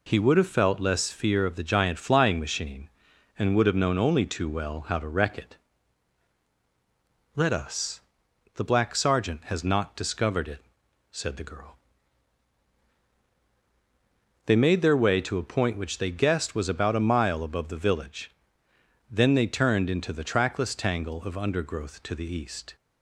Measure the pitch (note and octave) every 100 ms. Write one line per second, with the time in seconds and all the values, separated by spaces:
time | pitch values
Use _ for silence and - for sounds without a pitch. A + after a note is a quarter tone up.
0 | - A2 A2 E3+ F3+ - G2 G2 F#2+ F2+
1 | - - A2 G2+ F#2+ E2+ E2 G#2 F#2 E2+
2 | - C3+ B2 E2+ D2+ - D2+ C2+ C#2+ _
3 | _ _ _ - G2 G2+ G#2 F#2+ F#2 F#2
4 | B2 E3 F#2 - E2 D#2 D2+ D#2 D#2 E2+
5 | D#2 E2 G#2 - - - _ _ _ _
6 | _ _ _ _ _ _ _ _ _ _
7 | _ _ _ C#3+ D#3+ F#2+ C#2+ - - -
8 | _ _ _ _ _ - G#2+ A#2+ A#2 -
9 | C#3+ C3+ F#2+ D#2+ - F2+ F2+ G2 G2 -
10 | F#2+ - A2 F2+ D2+ C#2+ _ _ _ _
11 | _ - - C2+ D2+ - - _ _ _
12 | _ _ _ _ _ _ _ _ _ _
13 | _ _ _ _ _ _ _ _ _ _
14 | _ _ _ _ - A2+ C#3+ F#3 D#3+ C#3+
15 | A2 F#2+ - F2+ E2 - A#2+ G2+ F#2+ -
16 | F#2+ F2 C#3 D#3+ - A2 F#2 F2 G#2 A2
17 | G#2+ A#2+ G#2+ D#2+ D#2+ E2+ D#2+ E2+ G2+ E2+
18 | C#2 - - _ _ _ _ _ _ _
19 | _ G#2+ B2+ C3+ A#2 - C3 G#2 F2+ F#2
20 | F2 D#2+ D2+ A#2+ B2+ - B2 - G2+ F2
21 | E2 E2 F#2 F#2 G2+ F2+ D#2+ E2 D2+ -
22 | - E2 E2+ F2 C#2+ - - - _ _